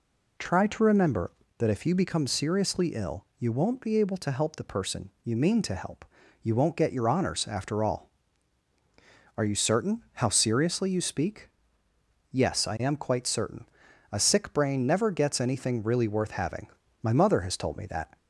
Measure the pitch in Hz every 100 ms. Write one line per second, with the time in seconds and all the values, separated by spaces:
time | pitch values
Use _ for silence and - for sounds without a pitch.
0 | _ _ _ _ - 175 208 - 220 208
1 | 170 92 85 _ _ _ 113 98 - -
2 | 180 170 135 - 147 196 196 - 175 110
3 | 90 - _ _ 120 117 196 254 220 220
4 | 202 190 - 131 156 - - 101 95 90
5 | 92 _ 120 113 160 233 - 90 - -
6 | - _ - _ 113 110 156 127 151 127
7 | 113 160 151 - - 101 - 107 107 -
8 | - _ _ _ _ _ _ _ _ _
9 | _ - _ - 107 104 - 113 190 233
10 | - - 110 - 110 117 170 - 190 185
11 | - - 170 214 - _ _ _ _ _
12 | _ _ _ 131 110 - - 110 127 147
13 | - 123 123 - 104 - - _ - -
14 | _ 104 - 208 - 147 143 135 123 185
15 | 220 160 143 - 127 135 131 120 107 123
16 | 113 107 107 - 87 - - _ _ _
17 | 117 120 208 147 92 - 82 82 98 82
18 | 78 _